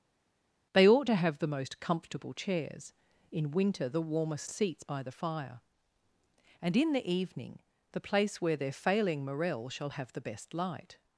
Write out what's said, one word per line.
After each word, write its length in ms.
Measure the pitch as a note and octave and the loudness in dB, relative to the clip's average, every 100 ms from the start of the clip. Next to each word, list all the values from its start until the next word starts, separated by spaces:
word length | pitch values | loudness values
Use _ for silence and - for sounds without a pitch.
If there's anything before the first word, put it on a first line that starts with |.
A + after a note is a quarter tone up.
| _ _ _ _ _ _ _ | _ _ _ _ _ _ _
They 140 | F#3+ F#3+ | 8 10
ought 200 | B3+ C4+ | 10 6
to 100 | G3+ | 2
have 220 | E3+ C#3+ | 2 0
the 100 | D#3 | -2
most 320 | C#3 C3 - | -2 -6 -10
comfortable 540 | - E3 - C#3+ B2+ | -2 -2 -2 -10 -10
chairs, 580 | B2+ - F3 C#3 - - _ _ _ _ | -8 -4 -2 -4 -10 -18 _ _ _ _
in 200 | E3 D3+ | -4 -2
winter 360 | E3 G3 F#3+ B2+ | 2 0 0 -2
the 140 | D#3+ | -2
warmest 500 | D#3+ D#3 D#3+ D3 - | -2 -2 -2 -4 -8
seats 340 | - G#3 D3 | -4 -4 -4
by 200 | - C#3 | -8 -8
the 100 | B2+ | -8
fire, 480 | - E3 D#3+ C3+ B2 _ _ _ _ _ _ _ _ _ _ | -6 -6 -6 -10 -14 _ _ _ _ _ _ _ _ _ _
and 120 | F3 | 0
in 200 | F#3+ D#4+ | 2 2
the 120 | C4+ - | 0 0
evening 540 | F3+ F#3 - A#2 - _ _ _ | -2 -2 -6 -12 -14 _ _ _
the 80 | - | -10
place 400 | - G3+ G3+ - | 0 0 0 0
where 160 | E3+ D3+ | -2 0
their 160 | C3+ | -2
failing 540 | - G3 G#3 G3 D3 C#3 | -2 0 2 0 -2 -4
morel 420 | C#3 F3 B2+ B2 | -4 -2 -4 -8
shall 220 | - C#3+ | -8 -6
have 240 | - C3 | -6 -8
the 80 | D3 | -8
best 320 | B2 G#2 - | -8 -10 -10
light. 460 | E3 F#3 D3 - - _ | -6 -6 -8 -14 -20 _